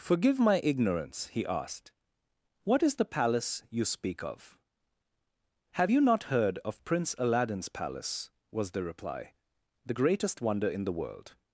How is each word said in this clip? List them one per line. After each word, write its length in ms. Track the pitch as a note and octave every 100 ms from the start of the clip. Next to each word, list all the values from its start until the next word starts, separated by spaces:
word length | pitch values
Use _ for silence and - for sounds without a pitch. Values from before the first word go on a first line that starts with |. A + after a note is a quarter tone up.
"Forgive 380 | - F3 B3 C4+
my 200 | A3+ F#3+
ignorance," 640 | D3+ C3+ G#2+ E2+ C#2 - -
he 180 | A#2
asked, 460 | F#2+ F2 B1+ - - _ _ _ _ _ _ _
"what 180 | - C4
is 140 | D#4
the 100 | -
palace 560 | G3+ D3+ A#2+ A#2+ - - _
you 160 | A#2
speak 380 | A2+ - F#2+ F2
of?" 340 | D2+ A1+ - _ _ _ _ _ _ _ _ _ _ _ _
"Have 180 | - F3+
you 100 | C4
not 320 | C4+ A3+ -
heard 260 | C3 G#2 F2+
of 240 | G#2 -
Prince 320 | - E3+ E3+ -
Aladdin's 480 | B2 A#2 A#2+ G2 -
palace," 640 | - D#2 C2 - - - _ _
was 220 | A2 G2
the 140 | G2
reply, 480 | E2+ D#2+ F2+ C2 - _ _ _ _ _
"the 80 | -
greatest 520 | B2 C#3 G3+ G3+ -
wonder 280 | A2+ G#2 G2
in 140 | F2
the 80 | G2
world? 460 | E2+ C2 G1+ - _ _